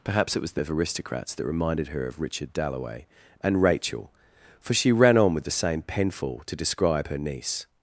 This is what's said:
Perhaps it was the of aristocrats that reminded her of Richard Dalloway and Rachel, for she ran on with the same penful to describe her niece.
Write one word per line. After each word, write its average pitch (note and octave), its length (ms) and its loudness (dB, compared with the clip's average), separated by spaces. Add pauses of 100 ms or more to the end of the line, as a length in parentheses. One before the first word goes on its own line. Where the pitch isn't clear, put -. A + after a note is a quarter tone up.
Perhaps G#2 320 0
it G#2+ 60 -2
was D#2 120 -8
the - 80 -4
of D2 140 -2
aristocrats - 640 -4
that - 120 -6
reminded D#2+ 420 -2
her D2 180 -4
of B1+ 140 -10
Richard D2 320 -6
Dalloway C2 540 -6 (340)
and G2 220 2
Rachel, E2+ 500 2 (480)
for - 140 -2
she B2 180 4
ran A#2 240 8
on G#2 160 8
with D#2 120 -2
the - 60 -6
same E2 320 -2
penful F2+ 640 -4
to - 120 -8
describe D#2 520 0
her C#2+ 100 -4
niece. C#2+ 500 -6 (140)